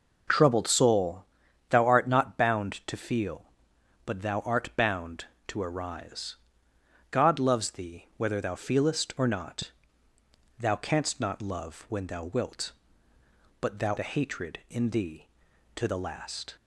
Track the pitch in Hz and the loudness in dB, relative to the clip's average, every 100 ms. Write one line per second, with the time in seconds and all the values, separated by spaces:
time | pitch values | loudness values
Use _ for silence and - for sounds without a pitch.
0 | _ _ - - 151 117 - - 127 107 | _ _ -2 6 6 6 2 4 6 6
1 | 87 90 - _ _ _ _ 120 117 123 | 2 -6 -18 _ _ _ _ 4 8 6
2 | 123 127 123 - 117 110 101 - - 110 | 6 2 2 2 2 2 -2 -8 -10 -12
3 | - 120 95 73 - _ _ _ _ _ | -4 -2 -2 -6 -14 _ _ _ _ _
4 | - 98 104 104 120 120 - - 113 92 | -8 -6 -2 -2 0 -2 0 0 2 0
5 | 85 82 - _ - 107 90 90 90 85 | -6 -14 -16 _ -10 -6 -6 -6 -8 -10
6 | - - - - _ _ _ _ _ _ | -12 -12 -12 -14 _ _ _ _ _ _
7 | _ 131 151 156 131 120 107 - 87 85 | _ 4 4 4 2 2 0 -8 -14 -14
8 | _ _ 110 104 95 90 - 131 147 151 | _ _ -2 0 -4 -6 0 2 2 0
9 | - - 127 98 82 - - _ _ _ | -6 0 0 0 -6 -10 -12 _ _ _
10 | _ _ _ _ _ - 117 104 - 151 | _ _ _ _ _ -4 -2 -2 0 0
11 | - - 107 95 101 87 80 - - 104 | 0 -4 -4 -4 -6 -6 -8 -14 -6 -6
12 | 90 87 85 123 98 - - - _ _ | -4 -8 -4 -4 -4 -6 -10 -10 _ _
13 | _ _ _ _ _ _ 117 104 107 104 | _ _ _ _ _ _ -6 -2 -2 -2
14 | - 147 139 - 85 - _ 120 120 110 | -2 -4 -4 -6 -10 -12 _ -4 0 0
15 | 87 80 _ _ _ _ _ - 110 95 | -2 -10 _ _ _ _ _ -6 -4 -2
16 | 87 - - - - - | -6 -10 -12 -12 -12 -16